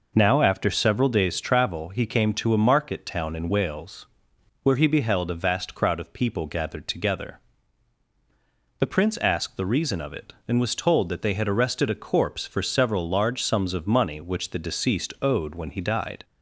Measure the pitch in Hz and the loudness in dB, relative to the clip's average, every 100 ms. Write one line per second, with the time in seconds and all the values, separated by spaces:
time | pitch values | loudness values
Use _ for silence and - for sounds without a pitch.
0 | _ 110 104 135 113 95 104 - 113 107 | _ 4 4 6 4 4 -2 2 0 2
1 | 135 113 92 - - 123 123 82 80 101 | 2 2 0 -2 0 2 2 -2 -6 -4
2 | 117 117 107 104 113 107 110 143 - 92 | 0 2 2 0 0 2 4 4 0 -8
3 | - 87 80 80 85 104 90 76 80 - | -6 -4 -4 -4 0 0 0 -4 -12 -18
4 | - _ _ _ _ _ 135 131 151 151 | -20 _ _ _ _ _ 0 4 2 2
5 | 117 95 87 85 92 92 - - 98 82 | 2 0 0 -2 0 -2 -6 -2 0 0
6 | 82 - 123 95 78 85 78 78 - 87 | -6 -2 -2 -2 -4 -4 -4 -6 -10 -4
7 | 101 92 - - _ _ _ _ _ _ | -2 -2 -8 -14 _ _ _ _ _ _
8 | _ _ _ _ _ _ _ _ 139 - | _ _ _ _ _ _ _ _ 0 2
9 | 214 214 104 85 - - 95 131 160 90 | 2 2 0 0 -4 -4 0 0 0 -4
10 | 73 73 - - - 120 123 - - 156 | -4 -10 -14 -16 -2 0 0 0 2 2
11 | 87 87 107 98 104 101 123 - 123 104 | 2 -2 -2 0 0 0 0 0 -2 -2
12 | - 170 131 - - 101 - - 123 101 | 0 2 2 -2 -6 -4 -2 0 2 0
13 | 85 95 110 127 - 107 95 90 85 123 | 0 0 0 -2 0 0 0 -2 2 2
14 | 95 76 82 90 - 90 80 - 131 92 | 2 -4 -6 -6 -4 -6 -6 -2 0 -2
15 | - - 139 117 78 82 78 98 90 110 | -4 -4 0 0 -2 -6 -8 -6 -4 -4
16 | - - - _ | -6 -12 -18 _